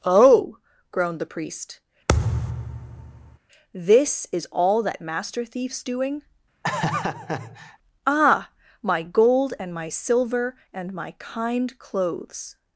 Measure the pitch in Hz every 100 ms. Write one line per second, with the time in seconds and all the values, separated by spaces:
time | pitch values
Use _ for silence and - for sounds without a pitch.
0 | 185 190 262 220 - - _ _ _ 190
1 | 175 165 156 - 156 - - - _ _
2 | - - - - - - - - - -
3 | - - - - _ _ _ 185 170 226
4 | 285 - - 175 - - 180 220 196 -
5 | 160 160 214 240 233 254 254 - - 247
6 | 269 294 _ _ _ _ - - 156 -
7 | 180 143 - 135 - - - - _ _
8 | - 294 294 180 - _ _ _ 190 170
9 | 165 196 233 254 269 - 185 170 160 -
10 | - 240 240 240 247 254 _ 190 180 185
11 | 160 - - 226 233 240 247 - - 190
12 | 175 156 - - - - _